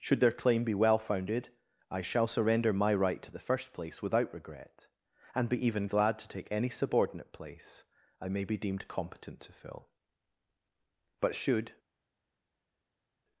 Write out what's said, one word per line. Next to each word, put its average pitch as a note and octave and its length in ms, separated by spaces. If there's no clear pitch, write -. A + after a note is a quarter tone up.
Should C3 180
their A#2+ 120
claim A#2 320
be A2+ 100
well A2 240
founded, G#2 520
I F#2 100
shall A#2 240
surrender A2+ 480
my G#2 200
right F#2+ 280
to - 100
the F2 140
first - 260
place E2 300
without A2+ 320
regret, D#2 540
and B2 120
be A#2 160
even G#2 220
glad G#2 340
to - 80
take - 240
any A2 180
subordinate A2+ 600
place - 520
I F#2+ 80
may G2 160
be G#2 140
deemed G2 300
competent - 540
to - 120
fill. - 360
But F2 140
should A2+ 380